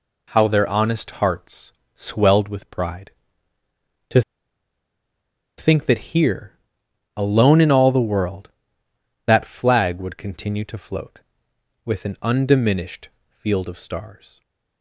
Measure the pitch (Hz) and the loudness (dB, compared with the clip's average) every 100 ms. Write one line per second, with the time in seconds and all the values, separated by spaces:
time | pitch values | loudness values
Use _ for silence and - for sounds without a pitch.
0 | _ _ _ 113 107 101 - 104 110 113 | _ _ _ 0 2 2 0 0 -2 -4
1 | - - 98 87 _ - - _ _ _ | -10 -2 -2 -2 _ -20 -20 _ _ _
2 | - - 101 101 101 101 _ - 87 90 | -12 0 4 4 0 -10 _ -8 -6 -8
3 | 98 _ _ _ _ _ _ _ _ _ | -18 _ _ _ _ _ _ _ _ _
4 | _ 127 - _ _ _ _ _ _ _ | _ -2 -2 _ _ _ _ _ _ _
5 | _ _ _ _ _ - - 156 - 117 | _ _ _ _ _ -4 0 2 2 -2
6 | - 165 147 87 - _ _ _ _ _ | 0 0 0 -2 -12 _ _ _ _ _
7 | _ - 101 104 127 160 156 135 131 131 | _ -6 0 4 6 6 4 4 4 2
8 | 113 101 90 90 - _ _ _ _ _ | -2 -2 -4 -8 -20 _ _ _ _ _
9 | _ _ - 110 - - 123 123 92 87 | _ _ 2 2 2 -4 0 2 0 -4
10 | 92 - 104 92 107 104 107 110 - 95 | -10 -10 -14 -8 -6 -6 -8 -12 -10 -10
11 | - _ _ _ _ _ _ _ - 104 | -10 _ _ _ _ _ _ _ -8 -6
12 | 101 95 113 127 131 135 113 92 87 - | -6 -6 -2 -2 2 2 2 -2 -6 -14
13 | - _ _ _ 110 98 92 87 - 85 | -20 _ _ _ -4 -2 -4 -12 -12 -12
14 | 101 107 _ _ _ _ _ _ | -12 -20 _ _ _ _ _ _